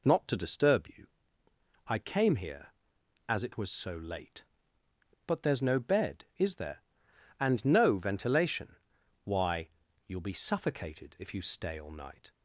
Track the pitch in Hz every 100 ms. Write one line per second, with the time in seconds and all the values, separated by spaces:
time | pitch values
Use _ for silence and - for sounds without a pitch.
0 | 135 175 - 104 82 - 147 120 - -
1 | - _ _ _ _ _ _ _ - 113
2 | - 190 220 120 85 71 - _ _ _
3 | _ _ - 110 120 - 101 - - 85
4 | 82 82 - - _ _ _ _ _ _
5 | _ _ - 165 147 135 131 131 123 202
6 | 131 - - _ 196 - 78 71 _ _
7 | _ _ - _ 135 123 127 190 214 98
8 | 95 98 120 143 175 - - _ _ _
9 | _ _ - 98 90 85 82 _ _ _
10 | - 92 85 92 - 196 - - 82 -
11 | 73 - - 98 - - 87 80 76 78
12 | 69 - - _